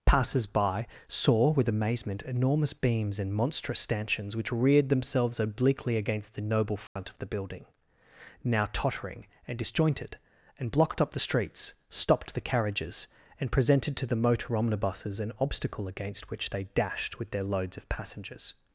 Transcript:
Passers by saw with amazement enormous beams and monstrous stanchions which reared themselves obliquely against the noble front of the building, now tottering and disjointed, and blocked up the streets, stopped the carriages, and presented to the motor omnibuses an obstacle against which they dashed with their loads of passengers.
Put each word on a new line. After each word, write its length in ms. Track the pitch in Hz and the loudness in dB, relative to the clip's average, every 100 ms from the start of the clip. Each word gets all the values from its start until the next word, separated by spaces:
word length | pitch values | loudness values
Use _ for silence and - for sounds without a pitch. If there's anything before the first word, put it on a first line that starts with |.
Passers 400 | - 143 123 131 | 6 4 4 0
by 420 | 110 110 101 95 117 - - | 0 0 2 0 -6 -14 -6
saw 440 | - - 113 135 | 0 4 4 4
with 180 | 147 117 | 4 2
amazement 540 | 107 107 120 - 98 | 2 0 -2 -4 -6
enormous 500 | - 123 131 151 147 | -4 0 2 2 0
beams 460 | - 127 113 104 98 | 0 0 2 0 -2
and 140 | 98 | -2
monstrous 460 | 104 127 - - - | 0 0 0 0 0
stanchions 580 | - 110 107 - 101 | 2 0 -2 -4 -4
which 160 | 110 104 | -6 -4
reared 380 | 117 131 143 139 | 2 6 6 4
themselves 500 | 131 123 127 120 120 | 0 2 2 0 0
obliquely 580 | 110 104 127 135 123 113 | -4 2 2 2 -2 -2
against 380 | 104 107 101 | -2 -2 -4
the 60 | - | -6
noble 360 | 107 110 107 104 | 0 0 0 -4
front 320 | - 98 92 | -6 -12 -12
of 100 | - | -12
the 80 | 101 | -6
building, 400 | 104 98 - - _ _ _ _ - - - | -6 -6 -10 -14 _ _ _ _ -20 -20 -6
now 260 | 123 110 104 | 0 0 0
tottering 540 | - - - 95 107 - _ - | 0 -2 -2 -10 -12 -18 _ -10
and 120 | 120 | -4
disjointed, 580 | 113 - 156 - - - _ _ _ _ | -2 2 2 2 -6 -14 _ _ _ _
and 120 | 120 | -2
blocked 300 | 135 160 - | 2 2 2
up 100 | 156 | -2
the 80 | - | 2
streets, 580 | - 123 - - - - _ | 2 2 0 -2 -4 -6 _
stopped 440 | - - 147 - | -2 2 2 2
the 80 | - | -8
carriages, 680 | - 123 107 98 80 - - _ _ - | -2 0 0 -2 -4 -4 -6 _ _ -6
and 120 | 131 | 0
presented 440 | - 120 139 - 135 | 2 4 4 2 -2
to 100 | 120 | -2
the 100 | 113 | 2
motor 400 | 120 120 - 113 | 2 2 0 0
omnibuses 640 | 113 104 101 - 104 101 | 0 0 0 -2 -4 -4
an 140 | 107 - | -6 -2
obstacle 480 | 139 - - - 95 | -2 0 -2 -4 -6
against 420 | 92 104 101 - | -6 -6 -6 -8
which 200 | 107 - | -6 -4
they 140 | 101 | -4
dashed 540 | 98 - 101 - - - | -2 -2 -2 -4 -8 -6
with 120 | 110 | -6
their 120 | 101 | -4
loads 320 | 98 98 95 - | -2 -2 -4 -8
of 120 | - | -6
passengers. 680 | - 104 - 98 - - - _ | -6 -4 -6 -10 -6 -8 -8 _